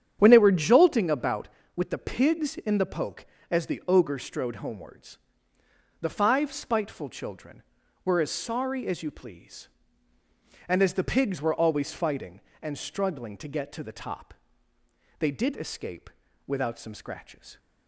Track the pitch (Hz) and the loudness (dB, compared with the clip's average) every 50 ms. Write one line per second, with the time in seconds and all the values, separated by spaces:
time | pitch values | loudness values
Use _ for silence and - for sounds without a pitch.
0 | _ _ _ _ 202 226 240 233 208 202 190 165 147 156 233 285 359 - - 233 | _ _ _ _ 8 10 10 10 10 8 6 4 4 6 8 8 8 8 6 2
1 | 185 165 151 123 143 131 113 104 - - _ _ _ _ _ - 175 - - - | 0 0 0 0 0 -2 -2 -4 -6 -12 _ _ _ _ _ -6 -4 -4 -4 -8
2 | - - - - 254 302 330 339 311 - - - - 214 208 202 190 - - 170 | -6 -10 -2 2 2 2 2 0 -4 -6 -6 -6 -4 -2 0 0 0 -2 -2 -6
3 | 135 101 - - - - _ _ _ _ 175 175 147 - 147 - - - 185 185 | -6 -6 -8 -14 -20 -20 _ _ _ _ -2 -2 0 -2 -6 -4 0 4 4 4
4 | 160 139 143 127 - - - 151 131 123 117 98 139 135 113 95 80 62 - - | 4 4 -2 -6 -6 -8 -6 -4 -4 -4 -6 -8 -10 -10 -10 -10 -14 -16 -18 -20
5 | _ - - _ _ _ _ _ _ _ _ _ _ _ _ _ _ _ _ _ | _ -20 -20 _ _ _ _ _ _ _ _ _ _ _ _ _ _ _ _ _
6 | - 156 - - 208 214 254 285 302 285 - - - _ 240 220 208 196 - - | -6 -6 0 2 2 4 4 2 0 -2 -6 -12 -4 _ -2 -2 -2 -4 -10 -10
7 | 156 135 - - 131 110 95 - - 85 92 110 _ _ _ _ _ _ _ _ | -10 -10 -8 -8 -10 -10 -10 -12 -16 -20 -20 -20 _ _ _ _ _ _ _ _
8 | _ 185 180 175 156 147 - - - - 226 247 269 262 269 262 - 190 180 - | _ 0 2 2 2 0 -2 -8 -6 -4 -4 -4 -2 -4 -4 -4 -4 -4 -6 -4
9 | 160 151 - - - 117 90 87 - - - - - _ _ _ _ _ _ _ | -6 -8 -8 -10 -16 -16 -16 -16 -20 -20 -20 -20 -20 _ _ _ _ _ _ _
10 | _ _ _ _ _ _ _ _ _ _ - - - - 180 190 196 185 190 - | _ _ _ _ _ _ _ _ _ _ -20 -20 -4 -2 2 2 2 2 2 -2
11 | - - - 254 269 214 190 139 147 160 156 - 170 165 151 147 139 - - - | -2 0 2 2 2 0 -2 -2 -2 -2 2 2 2 2 2 0 -4 -4 -4 -4
12 | 175 156 147 135 104 90 87 101 _ _ _ _ - 156 147 - - - - - | -2 -2 -2 -4 -6 -10 -14 -18 _ _ _ _ -8 -8 -8 -8 -10 -10 -4 -2
13 | 196 190 160 131 120 107 101 - - 143 135 151 139 - - 170 139 101 - - | -2 -2 -2 -6 -10 -10 -10 -10 -12 -6 -6 -6 -6 -6 -10 -12 -12 -12 -12 -12
14 | - 127 87 - - _ - _ _ _ _ _ _ _ _ _ _ _ _ _ | -10 -10 -10 -10 -12 _ -20 _ _ _ _ _ _ _ _ _ _ _ _ _
15 | _ _ _ _ 160 147 139 - 233 277 277 - 165 - - - - 101 90 80 | _ _ _ _ -4 -4 -2 -2 -4 -4 -4 -6 -10 -10 -10 -10 -10 -10 -10 -12
16 | _ - _ _ _ _ _ _ _ - 139 131 131 117 113 - - 113 107 - | _ -20 _ _ _ _ _ _ _ -6 -4 -2 -2 -4 -4 -8 -14 -14 -14 -14
17 | - - 110 - - - - _ - - - _ _ _ _ _ _ | -12 -12 -12 -12 -14 -20 -20 _ -20 -20 -20 _ _ _ _ _ _